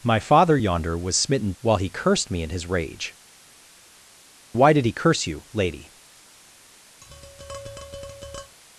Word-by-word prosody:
My 115 -3 +2
father 150 - +5
yonder 85 - -2
was 90 +1 -1
smitten 120 -8 0
while 110 -2 +2
he 95 -1 -4
cursed 185 - -1
me 85 -2 -4
in 80 - -9
his 90 -2 -8
rage." 90 -3 -6 1.4
"Why 140 +5 +7
did 145 - +2
he 115 - 0
curse 165 - +1
you, 75 -3 -9
Lady?" 90 -9 -4
100 Hz, 125 wpm, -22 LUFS, 85-135 Hz, 1.4 s, Why